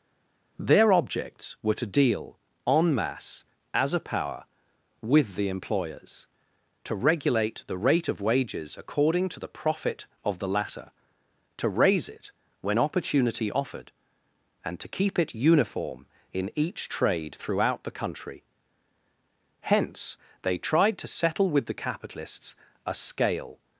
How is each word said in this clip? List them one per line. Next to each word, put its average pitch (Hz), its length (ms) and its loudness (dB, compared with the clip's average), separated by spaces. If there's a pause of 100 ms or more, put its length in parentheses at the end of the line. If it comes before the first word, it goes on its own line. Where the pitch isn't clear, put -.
(580)
Their 180 340 6
objects 117 680 -2
were 107 120 4
to 113 120 -2
deal, 101 520 2 (280)
en 156 280 4
masse, 78 500 -4 (300)
as 139 180 2
a 170 80 0
power, 71 440 -4 (580)
with 113 340 4
the 101 140 0
employers; 92 760 -6 (560)
to - 100 -4
regulate 117 720 2
the 95 100 -4
rate 139 320 2
of 98 140 -4
wages 104 560 0
according 160 500 0
to - 120 -10
the - 100 -8
profit - 560 -4 (180)
of 98 140 -2
the 98 100 -4
latter, - 440 -4 (680)
to 123 100 0
raise 139 400 2
it - 240 -16 (300)
when 104 160 2
opportunity 123 760 0
offered, 127 400 -6 (720)
and 85 160 -6
to - 80 -12
keep 196 300 -2
it 170 160 -2
uniform 107 720 2 (260)
in 92 220 -2
each - 340 -2
trade 87 480 0
throughout 110 480 -2
the - 60 -6
country. 80 560 -8 (1120)
Hence - 560 0 (240)
they 92 160 -2
tried 185 420 2
to - 100 -10
settle 170 420 0
with 143 160 2
the 110 80 -6
capitalists - 840 -8 (300)
a 90 80 -2
scale 82 680 -2 (200)